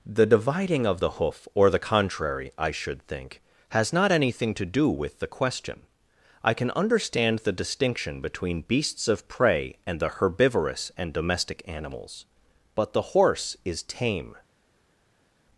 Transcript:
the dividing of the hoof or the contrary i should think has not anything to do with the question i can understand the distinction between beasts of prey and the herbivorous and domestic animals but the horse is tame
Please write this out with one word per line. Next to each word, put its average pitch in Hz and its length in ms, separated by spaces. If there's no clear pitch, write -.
the 110 200
dividing 135 600
of 92 140
the 85 120
hoof - 420
or 98 160
the 87 100
contrary 76 760
i 80 140
should 69 300
think 67 400
has 113 220
not 185 200
anything 123 420
to 98 120
do 127 220
with 71 320
the - 80
question - 540
i 113 120
can 120 180
understand 135 680
the 104 120
distinction 90 720
between 85 400
beasts - 480
of - 180
prey 80 480
and 85 140
the 80 80
herbivorous 92 880
and 85 160
domestic 85 560
animals 69 560
but 104 180
the - 200
horse 175 520
is 85 180
tame 87 520